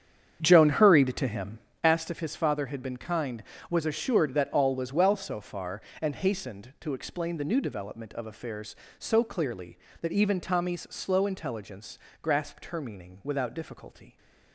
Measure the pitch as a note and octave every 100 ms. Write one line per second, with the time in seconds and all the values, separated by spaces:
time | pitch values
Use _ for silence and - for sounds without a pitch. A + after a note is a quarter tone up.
0 | _ _ _ _ E3+ F3 D3+ D3 G#3 D#3+
1 | C3 - C3 G#2 F#2+ A2 _ _ D#3+ D#3+
2 | - E3 D#3+ - D#3 D3 C3 C#3 B2+ B2+
3 | - F3 C#3 A#2 - - - E3+ D3+ D3
4 | - A3+ D3+ C3+ C#3 D3 C3+ C3 B2 C#3
5 | F#3+ G#3 - A2+ - G2+ F2+ G2+ - -
6 | D3+ B2+ F#3 G#3 B2+ G2 A#2+ - D#3+ C3+
7 | - - E3+ E3+ C#3+ B3+ F3+ A2+ G2+ A2+
8 | A2 - A2 G#2 A#2+ G#2+ G#2+ - - -
9 | - A3+ A3+ - C#3+ G2 F2+ - - -
10 | E3 G3 G3+ F#3 - F3+ F3+ F3 - -
11 | - F#3 G3 F#3+ D3 A2+ G#2 G2+ - -
12 | - - D#3+ D3 D3 - - E3+ C3 G2+
13 | F2 F#2+ C#3+ C#3 B2 - D#3+ - - -
14 | B2 _ _ _ _